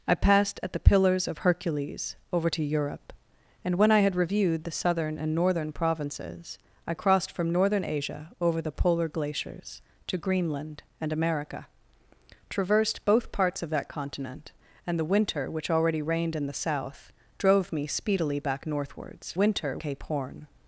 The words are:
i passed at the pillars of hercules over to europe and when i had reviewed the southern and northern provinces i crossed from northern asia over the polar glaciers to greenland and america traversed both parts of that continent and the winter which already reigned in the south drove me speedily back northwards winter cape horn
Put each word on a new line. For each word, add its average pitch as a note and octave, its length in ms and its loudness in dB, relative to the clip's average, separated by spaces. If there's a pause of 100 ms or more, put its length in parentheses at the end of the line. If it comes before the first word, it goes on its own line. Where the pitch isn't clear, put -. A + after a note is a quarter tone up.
i F3+ 80 4
passed G3+ 480 4
at - 100 -6
the E3+ 60 -4
pillars F#3 480 6
of D#3+ 120 -6
hercules D3+ 760 -2 (180)
over E3 160 2
to D#3+ 140 -2
europe D3 500 -4 (500)
and F3+ 120 0
when G#3 160 4
i G#3+ 80 6
had G3 160 4
reviewed F3+ 480 0
the D#3+ 80 -6
southern E3 480 -2
and D#3 160 -2
northern E3 360 0
provinces E3 880 -4 (300)
i E3 80 -4
crossed F#3+ 360 2
from E3+ 220 -2
northern G3 320 2
asia D3+ 440 -6 (120)
over E3 200 0
the D#3 100 -6
polar E3+ 360 2
glaciers - 760 -6 (260)
to F#3 100 -4
greenland D#3 640 -2 (180)
and D#3 140 -2
america D#3 540 -2 (840)
traversed G#3 560 0
both A3+ 260 4
parts F3+ 300 -2
of D#3+ 80 -6
that D3 200 -2
continent C#3 640 -8 (340)
and E3+ 100 0
the D#3+ 80 0
winter D#3+ 460 0
which D#3+ 180 -6
already D#3+ 320 2
reigned E3 340 -2
in D3 120 -2
the C#3+ 60 -6
south - 580 -6 (260)
drove G3 340 4
me D3 140 -2
speedily D#3 540 -2
back C#3 260 -4
northwards - 680 -8
winter F#3 460 0
cape C#3+ 280 -6
horn D3 440 -6 (200)